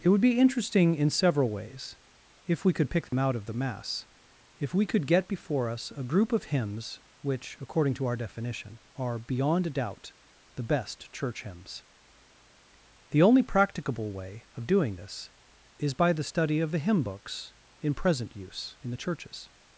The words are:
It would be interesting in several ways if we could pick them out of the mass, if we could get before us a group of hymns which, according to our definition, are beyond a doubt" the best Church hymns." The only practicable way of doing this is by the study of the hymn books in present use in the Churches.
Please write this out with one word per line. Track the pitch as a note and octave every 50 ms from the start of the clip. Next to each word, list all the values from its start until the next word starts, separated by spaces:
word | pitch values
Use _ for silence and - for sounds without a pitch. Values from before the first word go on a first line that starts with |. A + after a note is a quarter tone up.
| -
It | F3
would | G3+ G3+
be | G3+ B3+ A#3+ A#3+
interesting | C4 B3+ C4 C4 - - - G3+ F3 E3 E3
in | C#3 D3 D3+
several | - - - F3+ D#3 C#3+ C3 A2+
ways | G#2+ F#2+ G2+ A2+ C3+ C3 - - - _ _ _ _ _ _ _ _ _ _
if | - E3+ - -
we | F#3+ E3
could | - D3+ -
pick | - E3+ -
them | - B2+ C3
out | C3+ C3+ B2+
of | A#2 G2+
the | G#2+ G#2+
mass, | A#2 C3+ C3 G#2 G2 - - - - - _ _ _ _ _ _ _ _ _ _ -
if | D3+ C3 -
we | F#3+ G#3+
could | - - G#3 C#3+
get | C3 E3 F#3 F#3
before | - G3+ - - - D3+ C3+ A#2+ A2+
us | A#2 A#2 - - A3+
a | D3+ C3
group | A#2+ D3 F#3+ A3+ - A#3
of | G#3+ -
hymns | - D3 C3 A2+ G#2 G2+ A2+ A2+ - - - _ _ _ _
which, | - C#3 C3+ B2 - - - -
according | C#3 - - E3 D3+ C#3 B2+
to | - C3+
our | B2 A#2+
definition, | A2+ A#2 G#2 - A#2 A#2 B2 A#2 - - G#2 A2 - _ _ _
are | - C3 B2 A#2+ A2+
beyond | A2+ - C3 B2 C3+ D3 E3 F3+ F3+
a | E3+
doubt" | C3 C#3+ A#2+ G#2 F#2+ - - - _ _ _ _ _ _ _ _ _
the | - A#2+
best | A#2 D#3 C3 G#2+ - - _ - -
Church | - - C#3 B2+ A2+ - -
hymns." | G#2+ F2+ F2 F#2 - - - _ _ _ _ _ _ _ _ _ _ _ _ _ _ _ _ _ _ _ _ _ _ _ _ _ _
The | - D3
only | E3 G#3 B3+ C4 B3+
practicable | - - G3 G3 G3 - - D3 - A#2+ A2+ A2 G#2+
way | G2 F#2+ F#2 F#2+ G2+ A#2 - _ _
of | - A#2
doing | A#2+ F#3 G3+ D#3 A2
this | G2 F2 F#2 - - - - - _ _ _ _ _ _ _ _ _ -
is | D3 C#3+ C3
by | - F3 F3
the | E3+ D#3
study | D3 - - F3 D#3+ D#3 D3+ D3+
of | E3 D#3
the | E3 D#3+
hymn | C3+ G3+ A3 F#3
books | B2 G#2 F#2+ G2+ _ - - - - - - _ _ _ _ _
in | - D3+
present | C#3 - - F#3 D#3+ B2 A#2 - -
use | G2+ F#2 F#2 - - - - - _
in | - A#2+
the | B2
Churches. | - - F3+ E3+ - - - - - - - _ _ _ _ _